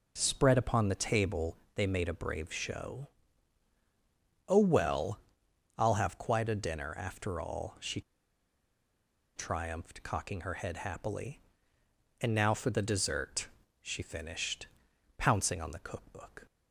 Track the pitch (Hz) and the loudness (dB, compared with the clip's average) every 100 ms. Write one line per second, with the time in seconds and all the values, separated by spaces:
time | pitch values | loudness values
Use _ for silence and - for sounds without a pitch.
0 | _ - - - 135 127 - 120 104 95 | _ -4 -4 4 6 6 4 2 2 0
1 | - 110 95 87 82 - _ - 98 95 | 0 2 2 0 -2 -4 _ -2 0 2
2 | 87 85 - 80 80 - - - - 120 | 0 -2 -4 -4 -6 -6 -6 -6 -8 -10
3 | 143 _ _ _ _ _ _ _ _ _ | -12 _ _ _ _ _ _ _ _ _
4 | _ _ _ _ - 196 202 131 80 71 | _ _ _ _ 6 6 8 6 6 2
5 | 90 104 _ _ _ _ _ - 113 104 | 0 -4 _ _ _ _ _ 2 4 4
6 | 95 - - 113 113 107 95 80 73 - | 2 -2 -2 0 0 -2 -2 -4 -6 -6
7 | 95 - 107 82 82 82 85 - - 104 | -8 -6 -6 -4 -6 -6 -8 -10 -8 -8
8 | _ _ _ _ _ _ _ _ _ _ | _ _ _ _ _ _ _ _ _ _
9 | _ _ _ - - 85 82 82 - - | _ _ _ -14 -6 -4 -4 -6 -10 -16
10 | - - - 95 90 85 95 82 101 82 | -6 -6 -4 -8 -6 -6 -6 -6 -8 -6
11 | 107 98 101 - _ _ _ _ _ _ | -6 -6 -8 -12 _ _ _ _ _ _
12 | _ _ 120 107 107 110 127 110 101 101 | _ _ 0 4 2 2 0 0 0 0
13 | - 73 67 - - - _ _ - - | 0 -2 -4 -8 -10 -18 _ _ -10 -8
14 | - 80 78 82 - - - - _ _ | -8 -8 -8 -6 -6 -6 -12 -20 _ _
15 | _ - 143 104 - 90 80 82 - - | _ 0 2 4 2 -2 -6 -10 -12 -14
16 | - - - - - _ _ | -14 -18 -18 -20 -20 _ _